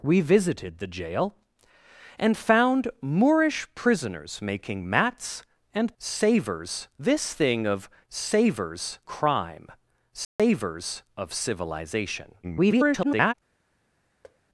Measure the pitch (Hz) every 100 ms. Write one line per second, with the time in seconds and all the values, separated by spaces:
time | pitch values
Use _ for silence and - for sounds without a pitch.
0 | 135 185 147 208 175 - 92 80 98 87
1 | 82 95 190 _ _ _ _ _ _ -
2 | - - 220 220 - 220 254 262 247 -
3 | 135 160 262 320 311 - - - 240 196
4 | 113 85 76 - 101 101 - 98 90 110
5 | 226 - - - _ _ _ 202 226 _
6 | - - 214 233 107 85 85 - - -
7 | 156 294 - - 139 117 107 101 - _
8 | _ - - 214 233 117 85 85 - -
9 | - - 151 127 85 80 - - _ _
10 | _ - - - 226 165 98 80 - -
11 | _ - 92 - - 85 85 78 80 110
12 | 98 - - - 90 85 196 233 294 277
13 | 277 277 185 240 _ _ _ _ _ _
14 | _ _ - _ _